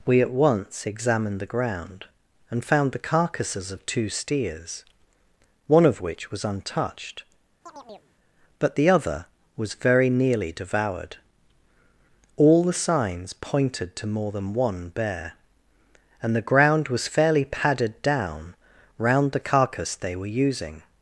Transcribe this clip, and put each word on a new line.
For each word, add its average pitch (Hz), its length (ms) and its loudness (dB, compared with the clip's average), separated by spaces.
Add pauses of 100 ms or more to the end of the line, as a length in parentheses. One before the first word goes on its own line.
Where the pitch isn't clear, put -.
We 127 160 4
at 120 120 2
once 127 560 0
examined 110 520 -2
the 98 120 -8
ground, 95 540 -4 (440)
and 117 160 -4
found 143 260 2
the 127 140 -10
carcasses 117 680 -2
of 95 140 -14
two 110 240 -4
steers, 90 760 -6 (840)
one 165 180 8
of 131 160 4
which 82 300 -8
was 101 120 -6
untouched, - 800 -6 (1400)
but 147 200 0
the 147 120 4
other 85 360 0 (320)
was 107 160 -6
very 127 360 4
nearly 123 440 0
devoured. 92 640 -4 (1200)
All 160 260 8
the 180 100 0
signs 95 600 -2
pointed - 640 -4
to 110 100 -8
more 107 240 -4
than 101 220 -6
one 95 400 -2
bear, 95 400 -6 (880)
and 113 140 -2
the 110 120 -2
ground 147 420 4
was 120 180 -4
fairly 156 380 2
padded 127 580 -2
down 87 520 -4 (440)
round 135 340 2
the - 140 -4
carcass 131 480 0
they 90 200 -6
were 95 120 -6
using. 110 560 -2 (180)